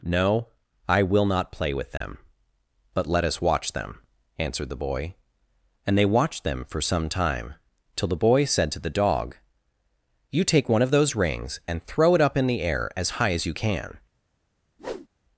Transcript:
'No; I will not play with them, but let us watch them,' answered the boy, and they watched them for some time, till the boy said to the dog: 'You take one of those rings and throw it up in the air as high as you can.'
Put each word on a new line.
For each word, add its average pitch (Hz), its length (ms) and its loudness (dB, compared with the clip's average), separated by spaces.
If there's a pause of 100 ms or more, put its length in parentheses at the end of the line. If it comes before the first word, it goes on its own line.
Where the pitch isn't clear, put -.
'No; 92 440 0 (400)
I 98 160 4
will 101 220 4
not 92 260 -2
play 76 220 -4
with 67 180 -6
them, - 260 -10 (760)
but 90 120 -2
let 85 180 2
us 78 180 -2
watch 80 320 0
them,' 53 260 -10 (400)
answered 71 300 -4
the 67 60 -8
boy, 67 380 -6 (720)
and 101 100 2
they 101 100 4
watched 117 380 0
them 64 240 -4
for 78 140 -6
some 80 260 0
time, 67 460 -4 (420)
till - 120 -2
the 87 80 0
boy 120 300 4
said 82 260 0
to 78 80 -10
the 80 100 -4
dog: 71 460 0 (920)
'You 180 140 0
take 151 260 2
one 113 120 4
of 131 80 2
those 147 260 2
rings 67 520 -2
and 82 180 -6
throw 165 280 4
it 165 80 4
up 143 160 2
in 131 80 2
the 120 160 0
air 65 340 -2
as - 240 -4
high 110 120 2
as 85 120 -2
you 82 80 -2
can.' - 480 -4 (1400)